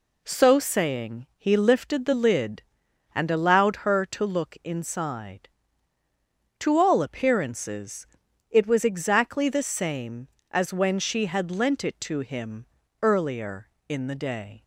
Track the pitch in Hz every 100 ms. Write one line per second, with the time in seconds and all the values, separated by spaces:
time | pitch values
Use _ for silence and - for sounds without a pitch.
0 | _ _ - - 262 277 - 214 160 127
1 | 113 117 135 _ 196 208 208 254 - 294
2 | 254 254 233 170 110 107 _ _ _ _
3 | _ - 165 160 170 185 202 202 208 196
4 | 190 - 208 180 156 - 165 170 160 -
5 | 156 120 104 95 _ _ _ _ _ _
6 | _ _ _ _ _ _ 302 302 381 254
7 | 139 - 262 233 135 120 - 104 101 -
8 | - _ _ _ _ 226 208 233 233 180
9 | 165 208 240 - 285 285 - - 170 139
10 | 117 117 131 _ _ 180 185 185 190 190
11 | - 226 202 196 175 180 254 277 165 -
12 | - 151 135 127 113 110 - _ _ _
13 | 220 202 151 120 104 98 - _ _ 143
14 | 131 139 139 117 101 107